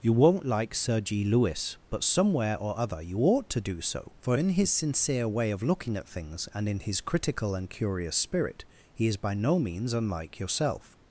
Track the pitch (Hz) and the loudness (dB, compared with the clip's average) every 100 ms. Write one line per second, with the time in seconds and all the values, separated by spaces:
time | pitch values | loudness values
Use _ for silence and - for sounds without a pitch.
0 | 113 117 156 190 135 110 117 - - 113 | 4 6 6 6 0 -2 0 0 2 0
1 | 101 104 101 117 107 78 - - - 107 | 0 -2 2 4 2 0 -6 -8 -8 0
2 | - - 202 156 107 107 104 107 117 82 | 4 4 4 2 0 -2 -4 -2 -4 -4
3 | 85 95 143 262 226 120 101 85 - - | -4 2 2 2 0 -4 -4 -2 -2 -2
4 | - - - 123 185 180 196 - 156 139 | -8 -8 0 2 2 2 2 2 2 2
5 | - 127 117 107 110 101 123 185 - 101 | 2 0 0 0 0 0 0 -2 -2 -6
6 | - 90 78 82 - 104 104 101 - 98 | -6 -10 -8 -8 -8 -4 -2 -2 -2 -4
7 | - 170 - - 107 95 92 - 107 92 | -2 -2 -2 -2 -2 -4 -6 -4 -2 -2
8 | 85 - - 185 104 - - - - - | -2 0 0 0 -2 -6 -20 -20 -20 -2
9 | 113 101 104 101 117 175 110 87 123 117 | -2 0 -2 0 2 2 0 -4 -4 -2
10 | 110 85 80 - 92 - 151 - - - | -2 -4 -8 -8 -2 0 0 -2 -12 -20
11 | _ | _